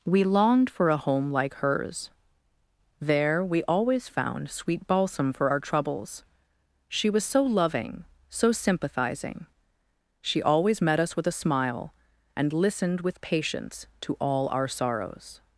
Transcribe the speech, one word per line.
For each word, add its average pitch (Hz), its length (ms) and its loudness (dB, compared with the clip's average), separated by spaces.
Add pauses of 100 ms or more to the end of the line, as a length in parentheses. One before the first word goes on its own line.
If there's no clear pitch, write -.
We 196 180 4
longed 220 460 4
for 170 200 2
a 151 80 4
home 139 340 0
like 139 240 0
hers. - 540 -2 (920)
There 151 440 2
we 170 200 0
always 240 440 2
found 139 420 -2
sweet - 380 -4
balsam 185 440 2
for 135 180 2
our 139 100 2
troubles. 143 640 -4 (640)
She - 220 -2
was 208 160 0
so 277 180 2
loving, 175 640 0 (240)
so - 220 2
sympathizing! - 960 -2 (760)
She - 200 -2
always 165 400 2
met 156 180 2
us 165 180 -2
with 165 100 -2
a 175 40 0
smile, 131 640 -2 (420)
and 147 180 -2
listened 180 480 -2
with 180 200 -6
patience - 680 -6 (140)
to - 140 -6
all 135 340 -2
our 131 180 -2
sorrows. - 760 -6 (160)